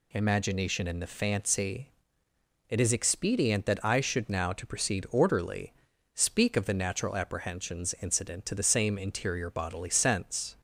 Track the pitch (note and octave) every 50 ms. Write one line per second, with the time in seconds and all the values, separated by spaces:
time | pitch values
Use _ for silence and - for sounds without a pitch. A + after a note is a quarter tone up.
0 | _ _ - G#2 G#2+ G#2 G2+ G#2 G2 G2+ F#2+ F#2+ F#2+ F#2 - - G2 F2 E2+ E2+
1 | F2 - - - G#2+ G#2 G2+ G2+ - - - - G2+ G2 G2 B2 C#3 - _ _
2 | _ _ _ _ _ _ _ _ _ _ _ _ _ _ A2+ A2 B2 A2 A#2+ A#2
3 | - - - - - G3 B3+ A3+ D3 A2+ G#2+ G2+ G2+ - G#2 - - G#2+ A#2 C3+
4 | C3+ - - C3 A2+ - G2 F#2 F2+ F2+ F#2 - - - - - - - G#2 F#2+
5 | F2+ - - B2 D#3+ G3 C#3+ F#2+ F2 - G1+ G1+ G1+ - _ _ _ _ _ _
6 | _ _ _ - - - - - A#3 A#3 - - G2 - G2+ F#2+ F#2 F2+ - -
7 | - G2 G2 G2 E2+ - - E2 - F#2 F2 F#2 - - F2 F2 F2 - - -
8 | - F#2 - - F#2+ - E2+ F#2+ - - G#2 G2+ G2 - - A#2+ G#2+ G#2+ G#2 G2
9 | F#2+ F#2+ - - - G2+ F2 F2 E2+ F2 - D#2+ E2 E2 E2 E2+ F2+ F2 - -
10 | - C3+ A2+ F2+ - - - - - - - -